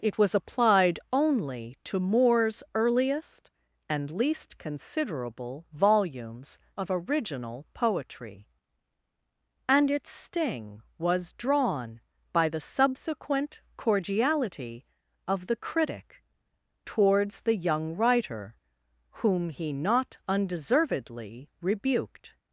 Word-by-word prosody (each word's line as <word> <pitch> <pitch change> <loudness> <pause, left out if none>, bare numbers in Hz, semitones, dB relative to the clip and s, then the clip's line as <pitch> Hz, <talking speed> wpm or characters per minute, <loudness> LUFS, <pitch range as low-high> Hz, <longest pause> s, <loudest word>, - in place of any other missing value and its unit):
It 215 -2 -1
was 210 -3 +5
applied 195 -4 +4
only 140 - 0
to 190 - -2
Moore's 230 +3 +3
earliest 255 +7 0 0.4
and 145 -2 -2
least 240 - -2
considerable 145 - -5
volumes 145 - +1 0.2
of 195 -2 -4
original 160 - -3
poetry, 125 - -3 1.2
and 280 +2 +5
its 290 0 -2
sting 115 - -4 0.2
was 175 +1 0
drawn 190 - 0 0.3
by 165 -2 +3
the 160 0 -5
subsequent 275 - 0
cordiality 200 - 0 0.4
of 190 -1 -2
the 235 - 0
critic 325 +6 -3 0.6
towards 200 -1 +3
the 225 -1 +2
young 160 -2 -1
writer 210 - +1 0.7
whom 180 -6 +2
he 155 -1 -5
not 220 - 0
undeservedly 155 - -1
rebuked. 210 +7 -2
195 Hz, 95 wpm, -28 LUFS, 145-240 Hz, 1.2 s, was